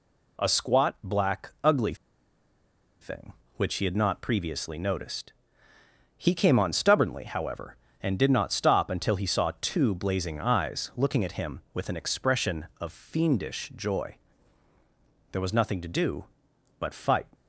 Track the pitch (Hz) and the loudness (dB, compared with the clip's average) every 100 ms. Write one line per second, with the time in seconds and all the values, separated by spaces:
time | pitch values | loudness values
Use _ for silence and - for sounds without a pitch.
0 | _ _ _ - 101 - - 127 156 - | _ _ _ -2 0 0 2 4 4 -2
1 | 95 101 98 95 - _ 151 143 104 - | -2 0 0 -2 -6 _ 2 4 0 -2
2 | _ _ _ _ _ _ _ _ _ _ | _ _ _ _ _ _ _ _ _ _
3 | - 50 50 - _ - 95 - 95 95 | -12 -12 -12 -20 _ -4 -4 0 -2 2
4 | 104 87 - 110 85 73 - 78 98 87 | 0 0 -2 -2 -2 -6 -8 -4 -2 -4
5 | - - - _ _ _ _ - _ _ | -6 -12 -14 _ _ _ _ -20 _ _
6 | _ _ - 180 190 123 92 80 - 202 | _ _ 0 4 6 6 4 2 4 4
7 | 101 65 - 95 76 55 50 - _ _ | 4 -2 -8 -6 -6 -8 -12 -16 _ _
8 | 104 95 135 127 85 - 156 110 - 90 | -4 2 4 4 2 2 4 4 2 -2
9 | - 98 95 - 85 - - 185 127 90 | 0 0 0 0 0 -2 -4 2 2 2
10 | 98 95 85 76 104 113 76 50 - 117 | 0 0 -2 -4 0 0 0 -6 -8 -2
11 | 131 127 92 - 82 67 _ - - 87 | 0 0 0 -2 -6 -6 _ -6 -4 -6
12 | - - 131 127 - 82 78 _ 82 - | -6 -2 0 0 0 -4 -8 _ -10 -10
13 | - 160 165 113 69 - - - 104 95 | -6 0 2 2 -2 -8 -12 -6 -2 -2
14 | 60 - _ _ _ _ _ _ _ _ | -4 -12 _ _ _ _ _ _ _ _
15 | _ _ _ 95 92 113 107 95 82 160 | _ _ _ -4 0 0 0 -2 -4 -2
16 | 160 76 - _ _ _ _ _ 78 - | -2 -4 -10 _ _ _ _ _ -8 -4
17 | - 117 - _ | 0 0 0 _